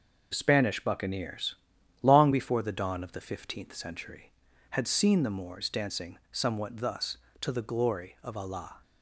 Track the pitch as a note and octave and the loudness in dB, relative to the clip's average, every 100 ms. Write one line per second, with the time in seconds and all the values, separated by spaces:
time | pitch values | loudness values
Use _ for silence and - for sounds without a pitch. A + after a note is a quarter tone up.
0 | _ _ _ - - C#3+ A#2 - - G2+ | _ _ _ -2 4 6 6 0 -2 -2
1 | F#2+ F#2+ F2 - - - _ _ _ _ | -2 -4 -6 -8 -10 -10 _ _ _ _
2 | B2+ C#3+ D3 C3 - A#2+ A2 G2 F#2+ F2+ | 8 8 8 4 0 -2 -2 -4 -4 -4
3 | F2+ F#2 - G#2 - - F2 - F2 E2 | -8 -12 -10 -10 -8 -12 -12 -12 -10 -10
4 | - - - _ _ _ _ - A#2+ - | -14 -16 -20 _ _ _ _ -4 -2 2
5 | G#3 G3 B2 G2 F2 F#2 - A#2 G2+ - | 4 4 2 -2 -8 -8 -6 -4 -4 -6
6 | E2+ - _ - B2 A2 G#2 A2 A#2 G2 | -10 -14 _ -2 -2 -2 -4 -4 -4 -4
7 | - - _ _ - B2 A2+ A#2 A#2+ F#2+ | -8 -10 _ _ -4 -4 -4 0 2 0
8 | F#2 - C3 G#2 F#2+ F#2 E2 - _ _ | -6 -12 -10 -8 -6 -8 -10 -16 _ _